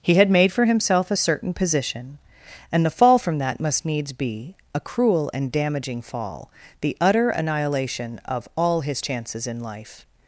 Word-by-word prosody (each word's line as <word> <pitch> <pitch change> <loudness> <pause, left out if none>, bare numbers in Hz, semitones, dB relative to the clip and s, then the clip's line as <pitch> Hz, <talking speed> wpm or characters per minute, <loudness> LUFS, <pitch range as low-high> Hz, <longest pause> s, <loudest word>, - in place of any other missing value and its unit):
He 175 - +4
had 195 +1 +7
made 185 0 +6
for 240 +5 +2
himself 210 -5 +2
a 205 - +1
certain 175 -1 0
position, 145 -7 -2 0.5
and 165 0 +2
the - - +1
fall 245 +10 +7
from 170 -10 -3
that 130 -2 -3
must 155 -4 0
needs 150 -3 -3
be 125 - -7 0.2
a 145 - -2
cruel 200 -7 +1
and 135 0 -3
damaging 140 -5 -3
fall, - - -10 0.3
the 145 -1 -2
utter 220 +7 +4
annihilation 140 -7 -3
of 125 -2 -5
all 170 0 +1
his 140 -2 -4
chances 115 -4 -5
in 120 -1 -7
life. 110 -1 -13
150 Hz, 175 wpm, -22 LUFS, 130-180 Hz, 0.5 s, had